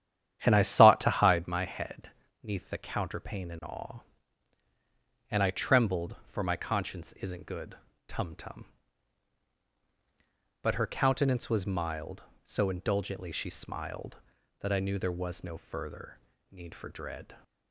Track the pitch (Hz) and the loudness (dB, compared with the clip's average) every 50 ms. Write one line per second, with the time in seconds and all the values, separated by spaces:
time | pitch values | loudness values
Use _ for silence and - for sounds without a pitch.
0 | _ _ _ _ _ _ _ _ - 123 107 104 98 - - - 120 107 - - | _ _ _ _ _ _ _ _ 4 6 6 6 6 6 10 12 12 12 10 8
1 | - 117 - - - 95 90 85 85 - 87 87 92 - - - - - - - | 2 0 2 6 4 6 4 4 0 -2 -4 -4 -4 -4 -6 -8 -8 -8 -8 -14
2 | - - _ _ _ _ _ _ - 110 104 92 - - - - - - - 110 | -16 -20 _ _ _ _ _ _ -8 -6 -6 -6 -4 -8 -10 -10 -8 -6 -4 -4
3 | 95 85 - 87 _ - - 98 90 87 85 82 - - - - 50 - - 120 | -4 -2 -6 -8 _ -6 -6 -6 -6 -6 -8 -10 -10 -10 -8 -10 -10 -10 -12 -16
4 | - _ _ _ _ _ _ _ _ _ _ _ _ _ _ _ _ _ _ _ | -18 _ _ _ _ _ _ _ _ _ _ _ _ _ _ _ _ _ _ _
5 | _ _ _ _ _ _ 110 101 98 95 - - - - 139 127 117 95 92 87 | _ _ _ _ _ _ 0 2 2 2 0 -2 0 4 4 4 4 4 2 -2
6 | 85 87 110 - - - - 110 95 92 87 - - - 113 101 95 - - 90 | -2 -4 -8 -12 -16 -10 -6 -4 -2 -2 -2 -2 -2 -2 -2 -2 -2 -4 -8 -8
7 | 80 - - - - 92 90 - - - - 85 80 98 - - _ _ _ _ | -10 -10 -8 -6 -6 -6 -6 -8 -8 -8 -8 -8 -8 -10 -14 -20 _ _ _ _
8 | _ - - - 101 85 82 - - - - - - - _ _ _ _ _ _ | _ -8 -4 -4 -4 -4 -6 -10 -12 -12 -12 -12 -16 -18 _ _ _ _ _ _
9 | _ _ _ _ _ _ _ _ _ _ _ _ _ _ _ _ _ _ _ _ | _ _ _ _ _ _ _ _ _ _ _ _ _ _ _ _ _ _ _ _
10 | _ _ _ _ _ _ _ _ _ _ _ _ - 113 110 - 113 - - - | _ _ _ _ _ _ _ _ _ _ _ _ -2 0 0 0 -2 -2 0 2
11 | - 135 131 - 143 135 131 120 - - 117 104 92 101 95 90 85 82 80 78 | 2 2 4 4 2 2 2 0 0 0 0 0 0 0 -2 -2 -2 -2 -4 -6
12 | 76 85 90 - - - - _ _ - - - 104 95 92 90 - - 101 101 | -6 -10 -12 -14 -16 -20 -20 _ _ -4 0 0 0 0 0 -2 -2 0 0 0
13 | 98 - 95 - 92 87 - - - 95 - - - - - - 78 82 85 - | 0 -4 -8 -6 -6 -6 -6 -4 -4 -2 -2 -2 -2 -2 -4 -6 -6 -8 -8 -8
14 | - - - - _ _ _ _ _ _ _ _ - 101 98 98 95 98 98 95 | -10 -12 -14 -16 _ _ _ _ _ _ _ _ -4 -2 0 0 0 0 -2 -2
15 | 95 92 90 87 90 90 87 - - 87 82 80 - - - 80 78 76 78 - | -2 -2 -2 -2 -4 -4 -4 -6 -6 -8 -10 -10 -10 -8 -8 -6 -6 -8 -10 -12
16 | - - - _ _ _ _ _ _ _ 98 92 85 82 - - - - - - | -14 -16 -18 _ _ _ _ _ _ _ -16 -14 -14 -14 -12 -12 -14 -12 -10 -10
17 | 76 69 69 67 69 - - - - _ _ _ _ _ | -10 -8 -10 -10 -12 -16 -20 -20 -20 _ _ _ _ _